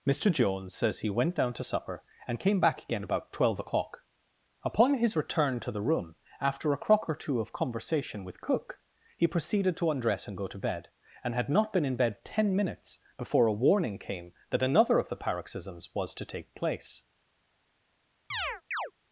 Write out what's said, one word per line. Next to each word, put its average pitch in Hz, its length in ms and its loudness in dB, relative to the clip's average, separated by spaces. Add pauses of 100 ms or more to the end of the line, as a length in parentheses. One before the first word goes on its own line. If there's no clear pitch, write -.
Mister 139 280 2
Jones 95 420 0
says - 280 0
he 107 100 0
went 131 240 0
down 123 180 0
to 131 100 -6
supper, - 420 -4 (220)
and 120 140 -4
came 196 220 2
back - 220 2
again 104 200 -4
about 92 300 -4
twelve 110 260 2
o'clock. - 460 -4 (580)
Upon 247 300 4
his 233 220 2
return 143 440 0
to 120 120 -4
the 104 100 -4
room, 107 340 -2 (240)
after 139 320 0
a 139 60 0
crock 214 320 2
or 147 60 -2
two 123 260 0
of - 100 -4
conversation 120 720 -4
with 92 160 -10
Cook, - 400 -2 (380)
he 170 100 4
proceeded 180 480 0
to 165 160 2
undress 113 340 0
and 98 120 -6
go 98 100 -4
to 101 100 -10
bed, 95 300 -4 (340)
and 120 140 -2
had 120 140 0
not 208 240 2
been 165 100 2
in 131 140 -2
bed 117 260 0
ten 208 320 0
minutes - 440 -2 (180)
before 117 300 4
a 107 100 2
warning 135 400 2
came 90 360 -8 (160)
that 123 120 0
another 160 380 4
of - 80 -4
the - 80 -4
paroxysms 90 800 -6
was 95 180 -2
to - 100 -8
take - 300 -10
place. - 480 -4 (2000)